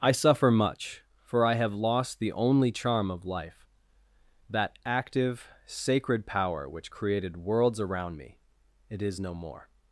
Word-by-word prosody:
I 130 - +7
suffer 145 -1 +6
much, 110 -4 +1 0.2
for 120 -1 +3
I 115 - +4
have 115 -2 0
lost 115 +5 0
the 110 -2 -1
only 125 +3 +4
charm 110 -3 0
of 90 0 -9
life: 90 -3 -9 0.8
that - - -2
active, 125 0 -1 0.2
sacred 130 -5 0
power 90 -9 -2
which - - -12
created 100 -4 -3
worlds 110 +6 +2
around 90 -5 -4
me, 75 - -18 0.5
it 105 -1 -9
is 100 -2 -3
no 95 -3 -7
more. 85 -3 -13
110 Hz, 150 wpm, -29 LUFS, 95-120 Hz, 0.8 s, I